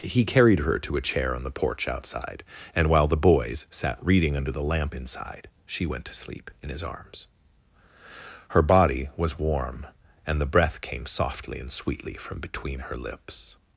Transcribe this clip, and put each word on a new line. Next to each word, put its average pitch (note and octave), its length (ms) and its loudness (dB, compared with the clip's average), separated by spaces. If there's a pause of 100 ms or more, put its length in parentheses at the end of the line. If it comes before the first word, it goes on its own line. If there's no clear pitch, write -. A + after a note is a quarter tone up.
He A2 240 2
carried A2+ 360 6
her C#2+ 200 0
to - 160 -6
a C2+ 60 0
chair B1+ 340 -2
on B1+ 80 -8
the C2 60 -6
porch - 360 -4
outside - 580 -6 (300)
and D#2+ 140 2
while D2+ 200 6
the D#2+ 100 2
boys C2 520 4
sat - 340 -2
reading D#2+ 340 4
under C2+ 160 -2
the C#2+ 100 -4
lamp D2+ 320 -2
inside - 540 -6 (180)
she - 200 -4
went B1 180 -6
to - 100 -8
sleep - 360 -10 (120)
in - 80 -10
his D2+ 140 -6
arms. - 420 -12 (1200)
Her E2 120 6
body D2+ 540 4
was E2+ 220 -2
warm C2+ 480 -4 (380)
and D#2 160 0
the D2 60 0
breath D#2 340 2
came - 260 -10
softly - 520 -4
and C2 140 -8
sweetly - 420 -4
from - 240 -12
between C#2 420 -8
her - 160 -10
lips. - 600 -8 (180)